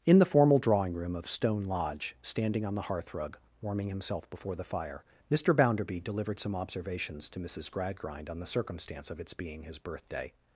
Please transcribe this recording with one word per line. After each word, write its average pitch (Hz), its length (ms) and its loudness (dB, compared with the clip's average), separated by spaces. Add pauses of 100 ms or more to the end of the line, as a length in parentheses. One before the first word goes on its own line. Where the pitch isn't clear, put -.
In 175 140 10
the 190 80 10
formal 147 320 8
drawing 101 380 4
room 87 200 -2
of 85 120 -6
Stone 107 380 0
Lodge, 82 580 -4
standing 110 420 -2
on 101 80 -2
the 101 160 -4
hearthrug, 82 480 -4 (240)
warming 101 280 -4
himself 95 420 -2
before 90 240 -6
the 87 80 -8
fire, 80 400 -6 (260)
Mister 151 240 4
Bounderby 107 460 4
delivered 104 400 -4
some 101 160 -2
observations 90 760 -6
to - 100 -8
Missus 85 300 -2
Gradgrind 82 580 -6
on 82 120 -6
the 90 100 -6
circumstance - 600 -4
of 78 80 -8
its - 160 -6
being 78 260 -10
his 80 160 -12
birthday. 69 560 -10 (220)